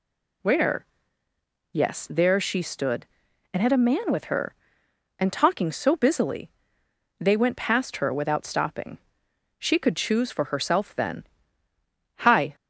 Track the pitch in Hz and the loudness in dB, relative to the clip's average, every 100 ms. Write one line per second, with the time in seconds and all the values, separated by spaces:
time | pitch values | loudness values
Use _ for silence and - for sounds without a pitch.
0 | _ _ _ _ 190 320 147 - _ _ | _ _ _ _ 0 2 0 -2 _ _
1 | _ _ _ _ _ _ _ 160 135 - | _ _ _ _ _ _ _ -2 -2 -4
2 | - 156 175 196 - 185 170 - 135 120 | -6 0 2 2 0 -4 -6 -4 -4 -4
3 | - _ _ _ _ 175 240 262 240 311 | -6 _ _ _ _ -2 2 4 2 2
4 | 453 170 - - - _ _ _ _ _ | 0 -4 -2 -4 -4 _ _ _ _ _
5 | _ _ 190 - 320 - 165 - 262 330 | _ _ -2 4 2 4 -4 0 0 4
6 | 254 - 143 - - _ _ _ _ _ | 2 2 -2 -4 -10 _ _ _ _ _
7 | _ _ 175 208 247 - - 233 262 - | _ _ 0 2 0 -2 0 0 -2 -4
8 | 131 135 147 151 - 151 156 - - - | -2 -2 -2 -2 -2 -2 -2 -4 -12 -14
9 | _ _ _ _ _ _ - 330 262 165 | _ _ _ _ _ _ -2 0 0 -2
10 | - 220 247 - 147 139 - 175 208 - | -2 0 0 -4 -4 -4 0 0 0 -4
11 | 104 76 - _ _ _ _ _ _ _ | -4 -4 -14 _ _ _ _ _ _ _
12 | _ - 240 214 143 - | _ 0 4 4 2 -8